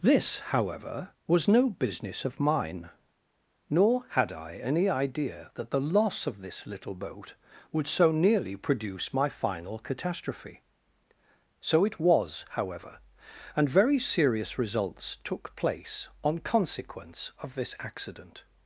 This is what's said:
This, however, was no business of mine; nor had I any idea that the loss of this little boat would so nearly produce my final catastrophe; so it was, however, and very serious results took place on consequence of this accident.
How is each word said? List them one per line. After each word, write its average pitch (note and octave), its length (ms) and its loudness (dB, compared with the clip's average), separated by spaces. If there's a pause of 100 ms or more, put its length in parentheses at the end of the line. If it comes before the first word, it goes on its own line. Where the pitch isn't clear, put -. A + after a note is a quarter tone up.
This, - 380 4
however, F#2+ 720 -2 (140)
was E3 200 4
no A#3+ 220 6
business G#2 560 -4
of - 140 -4
mine; F#2 500 -2 (800)
nor G#3+ 400 4
had G#2+ 240 2
I E2 220 -10
any D#3 340 0
idea C3 640 -4
that A#2 160 -8
the C#3 100 0
loss F3+ 460 0
of G2+ 160 -4
this F#2 240 -12
little B2 300 -8
boat F#2+ 400 -10 (360)
would D#3 140 0
so E3 260 6
nearly D#3+ 440 4
produce G2+ 580 -2
my C#3 160 2
final F#2+ 480 -4
catastrophe; - 880 -6 (960)
so E3 260 4
it G#3+ 140 -4
was, D#3 520 2
however, F#2 500 -6 (540)
and D3+ 140 4
very A#3 300 4
serious A#2 580 0
results G#2 680 -2
took - 320 -8
place - 540 -4 (140)
on D#3 160 0
consequence - 920 -2 (120)
of C3+ 100 -10
this B2+ 240 -4
accident. - 680 -12 (220)